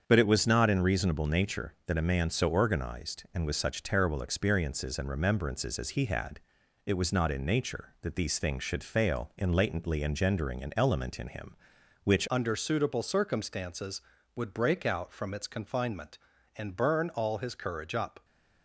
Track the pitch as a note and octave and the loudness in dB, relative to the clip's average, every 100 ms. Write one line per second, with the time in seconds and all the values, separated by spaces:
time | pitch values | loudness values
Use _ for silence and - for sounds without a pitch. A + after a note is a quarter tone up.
0 | _ A2+ G#2 G#2+ A2+ A2+ A2+ F#2+ F2+ F#2+ | _ 6 8 4 4 4 6 4 4 4
1 | F#2 D2 D2 E2+ G2 - - _ - D#2+ | 2 0 2 2 0 -4 -8 _ -2 0
2 | E2 F2+ E2 - E2 E2 A2+ E2+ A#1+ A#1 | 2 2 0 2 2 4 2 0 -2 -8
3 | - - - F2+ D#2 - - - - G2 | -12 -14 -8 -4 -2 0 -2 -4 -2 2
4 | F#2 D2 A#1 - G2+ G2+ D2+ - C2 C#2+ | 2 0 -4 -2 2 2 0 -4 -6 -6
5 | C2+ C2+ F#2 G#2+ D2 C2 A#1 A1+ A#1+ - | -4 0 2 2 -2 -4 -6 -6 -4 -4
6 | B2+ B1 - - _ _ _ _ - F#2 | -2 -2 -4 -12 _ _ _ _ -4 0
7 | F#2 F#2+ D#2+ C2+ C#2 A#2+ - - - _ | 2 4 2 0 0 0 -2 -10 -14 _
8 | - - D#2 - D#2+ C2 - D2 - A2+ | -6 -2 -2 0 -2 -2 -4 -6 -2 0
9 | G#2+ B1+ - - F#2 F2 G#2 E2 E2 D#2 | 2 0 -6 -2 2 4 2 0 -2 0
10 | D2 D2 F#2+ G2 C#2 B1 C#2 - C3 D#2 | 0 2 2 2 0 -4 -4 0 2 2
11 | B1 - A#1+ - - - - _ _ _ | -2 -6 -10 -10 -14 -18 -20 _ _ _
12 | - F#2+ - B2+ A#2 G#2+ - D#3 C#3+ B2 | 2 2 2 0 0 -2 -2 0 0 0
13 | - G3 G3+ A2+ - G#2 F2+ F2 G2 F#2+ | 0 0 0 -2 -4 -6 -8 -8 -8 -10
14 | _ _ _ - A2+ A2+ A#2+ F3+ A#2+ F2 | _ _ _ -8 -6 0 0 2 0 -2
15 | F2+ - G2+ G2+ - - G#2 B2+ B2 F#2 | -6 -8 -6 -6 -8 -8 -4 -2 -2 -4
16 | D2+ - _ _ _ - G#2+ F2+ C3 D#3+ | -10 -18 _ _ _ -10 -8 0 0 2
17 | E3+ - A2 G#2+ B2 - G2 E2 D#2 A#2 | -2 -2 -2 -2 -6 -8 -8 -8 -6 -4
18 | G2 - _ _ _ _ | -6 -10 _ _ _ _